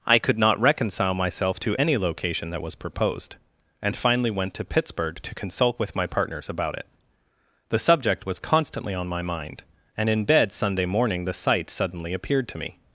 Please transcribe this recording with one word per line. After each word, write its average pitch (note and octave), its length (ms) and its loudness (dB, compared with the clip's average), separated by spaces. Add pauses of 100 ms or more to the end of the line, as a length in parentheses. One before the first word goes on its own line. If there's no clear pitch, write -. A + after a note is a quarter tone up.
I A#2 140 6
could A#2 180 2
not A2 220 4
reconcile G#2+ 540 2
myself F#2 480 0
to G#2+ 160 0
any D3 200 2
location E2+ 540 -2
that D#2+ 120 -6
was D#2 140 -8
proposed, - 600 -4 (440)
and G2+ 160 -4
finally A#2+ 340 2
went F#2+ 240 -2
to G2 100 -6
Pittsburgh - 580 -2
to - 120 -12
consult A#2+ 440 0
with G#2 160 -2
my F2+ 120 0
partners E2 420 -2
about E2 280 -2
it. - 100 -12 (840)
The A2+ 100 2
subject A#2 460 2
was F#2+ 140 -2
constantly - 560 0
on F2+ 120 -2
my F2 160 -2
mind E2+ 400 -6 (340)
and A2 120 2
in A2 160 2
bed C#3 280 4
Sunday F#2+ 320 0
morning F#2 400 0
the F2+ 80 -2
site - 380 0
suddenly F2 420 -2
appeared C3 360 0
to - 100 -10
me. - 200 -8 (160)